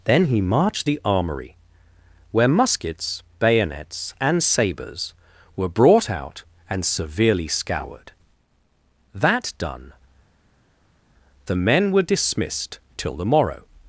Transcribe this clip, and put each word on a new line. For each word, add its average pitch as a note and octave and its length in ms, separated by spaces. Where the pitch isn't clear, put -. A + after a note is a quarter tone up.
Then D3+ 200
he B2 160
marched C3+ 480
the D3 200
armory, E2+ 520
where A#2 160
muskets, - 760
bayonets, G2 800
and D#3+ 220
sabres - 680
were F#2 140
brought D3 400
out C#2+ 340
and F#2+ 160
severely F2 640
scoured. C2+ 640
That F3 440
done, C2+ 360
the F#2 100
men C#3 360
were F#3+ 100
dismissed - 760
till C2+ 180
the E2+ 100
morrow. A#2 380